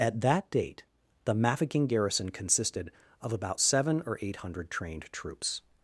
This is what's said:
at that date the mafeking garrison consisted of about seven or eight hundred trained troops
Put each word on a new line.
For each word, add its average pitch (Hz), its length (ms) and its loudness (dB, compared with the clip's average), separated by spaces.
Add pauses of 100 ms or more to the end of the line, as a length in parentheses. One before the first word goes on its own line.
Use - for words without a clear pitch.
at 113 200 0
that 147 280 2
date 80 340 -2 (420)
the 110 100 2
mafeking 135 500 2
garrison 104 440 2
consisted 92 600 -2 (320)
of 123 100 -4
about 95 300 -2
seven 156 460 4
or 110 160 -2
eight 98 160 -4
hundred 87 320 -8
trained 80 420 -6
troops - 500 -8 (220)